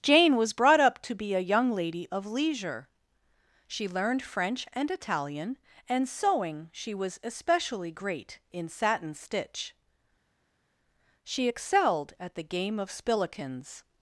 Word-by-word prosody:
Jane 305 0 +9
was 225 -2 +2
brought 285 +8 +8
up 255 -3 +5
to 240 - -6
be 205 -2 -4
a 185 - +3
young 220 +7 +3
lady 175 -3 -4
of 195 +1 -4
leisure. 245 - -3 0.8
She 205 -3 -4
learned 215 +8 0
French 200 +7 -2
and 280 +7 -2
Italian 155 - -4 0.3
and 255 +1 +1
sewing: 175 - -1
she 220 +3 -7
was 190 -2 -5
"especially 235 - -1
great 175 -1 -7
in 170 -2 -7
satin 210 -5 0
stitch." 485 - -6 1.5
She 255 -2 -1
excelled 240 - +2
at 180 0 -11
the 165 - -7
game 190 +6 -3
of 195 -2 -5
spillikins. 155 - -4
210 Hz, 135 wpm, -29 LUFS, 175-255 Hz, 1.5 s, Jane